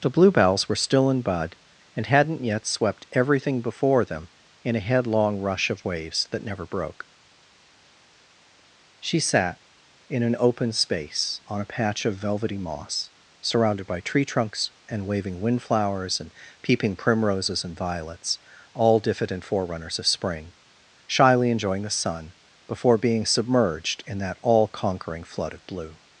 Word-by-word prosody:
The 140 - +2
bluebells 125 - +6
were - - -1
still 135 -1 +4
in 130 -1 +2
bud 85 -7 -3 0.4
and 110 - -4
hadn't 145 +2 +4
yet 110 -1 -2
swept - - -1
everything 135 0 +2
before 125 +2 +2
them 80 -2 -9 0.3
in 120 - -1
a 110 -4 -3
headlong 110 -5 +2
rush 95 +1 0
of 110 -2 -6
waves 80 -4 -2
that - - -5
never - - -8
broke. - - -7 1.9
She - - 0
sat - - +2 0.5
in 120 - -1
an 120 0 +1
open 120 -1 +2
space 80 -8 0
on 105 -1 -5
a - - -7
patch 105 0 -2
of 115 -4 0
velvety 105 +1 -3
moss, 90 -5 -5 0.3
surrounded 105 -5 +1
by 90 -1 -5
tree 140 +8 +1
trunks 120 -6 -1 0.2
and 105 -4 -6
waving 100 -3 -4
windflowers 105 -4 0
and - - -14 0.3
peeping 120 -5 +1
primroses 100 -4 +1
and 85 -2 -11
violets, 85 -3 -4 0.3
all 115 0 +5
diffident 95 -4 -3
forerunners 85 -5 -4
of - - -4
Spring, 85 -3 0 0.5
shyly 125 -2 +6
enjoying 100 -4 -1
the 105 - -7
sun 80 -4 -2 0.3
before 120 -3 +3
being 115 -1 +1
submerged 110 -10 +2
in 100 - -7
that 95 -2 -5
all 115 -3 +5
conquering 90 -6 -5
flood 85 - -7
of - - -19
blue. 80 0 -11
105 Hz, 150 wpm, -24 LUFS, 95-120 Hz, 1.9 s, bluebells